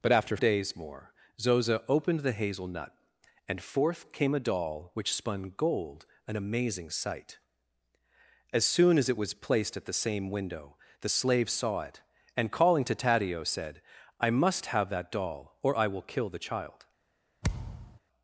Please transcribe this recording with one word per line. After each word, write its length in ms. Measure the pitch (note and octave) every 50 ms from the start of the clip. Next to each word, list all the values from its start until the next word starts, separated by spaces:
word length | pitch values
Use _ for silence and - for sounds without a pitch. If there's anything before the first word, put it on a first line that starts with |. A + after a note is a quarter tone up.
But 100 | - A2+
after 260 | A#2+ A2 - - A2
days 400 | G2 A#2 A2+ G#2 G2+ G2 - -
more, 380 | E2+ D#2+ D2+ C#2+ C2 - - _ _ _ _ _ -
Zoza 440 | G#2 B2 B2 B2 A#2 A2+ A2+ A2 -
opened 340 | - C3+ D#3 - - E3+ D#3
the 120 | C#3 C3+ A2+
hazel 340 | G2+ A2 G2+ G2 F#2+ F#2
nut, 280 | F#2 F2 E2+ C#2 - _ _ _ _ _ _ _ _ _ _ _
and 160 | - G2+ F2+ -
forth 480 | - - C#3 C#3+ E3 E3+ - - -
came 240 | - - D3+ C3+ D3
a 40 | C#3+
doll 520 | A#2+ A#2+ G2 F2+ E2+ D#2 D#2 D#2 F2 F2+ _
which 200 | A2+ G#2 - -
spun 400 | - - A2+ G2+ G2 F#2+ F#2+ F#2
gold 500 | - D3+ E3+ D3+ G#2 E2+ D2+ C#2+ D#2 - _ _ _ _
an 80 | - G#2+
amazing 540 | G#2 G2 G2+ A2 A#2+ B2 A#2 G2+ F#2+ E2+ D#2
sight. 500 | - - - G#2 F2 C2+ - - - - _ _ _ _ _ _ _ _ _ _ _ _ _ _ _ _ _ _ _ _ _ _ -
As 120 | A#2+ -
soon 320 | - - - F3 F3 E3+
as 120 | D3+ B2 B2+
it 80 | B2
was 160 | G#2+ G#2 F#2+ -
placed 420 | _ - - C3 A2+ G#2 - -
at 100 | - -
the 140 | - F2+ -
same 320 | - A#2 G#2+ G2+ G2 F#2+
window, 460 | G2+ G2+ G2 F2+ F2 D#2 D2 C#2+ - _ - - - _
the 80 | - G#2+
Slave 400 | - - - C3 B2 B2 A2+ -
saw 320 | - - - A2+ G#2 F2
it 200 | D2+ C#2+ - - _ _ _ _ _ _ _
and, 160 | - A#2 G#2+
calling 320 | - - E3 F3+ F3 D3+ B2+
to 100 | - A2+
Taddeo, 480 | - - B2 A#2 A2+ G#2 F#2 E2+ E2 D#2
said, 380 | - - F#2+ E2 D2+ D2+ - _ - - - - - _ _
"I 100 | - A#2
must 380 | A#2 B2+ E3 F#3+ F3+ - -
have 220 | - - A2 G2+ G2
that 220 | G2 F2+ F2 -
doll, 480 | - G#2 F#2+ F2 D#2 C#2 C#2+ - _ _
or 140 | - C3+ -
I 120 | A2+ A2
will 140 | G#2 G2 F#2+
kill 280 | - - - C3+ A#2 G2
the 140 | F2 E2+ -
child." 420 | - A#2+ G#2 E2 C#2+ - _ - _ _ _ _ _ _ _ _ _ _ _ - - - - - - - - - - - - _ _ _ _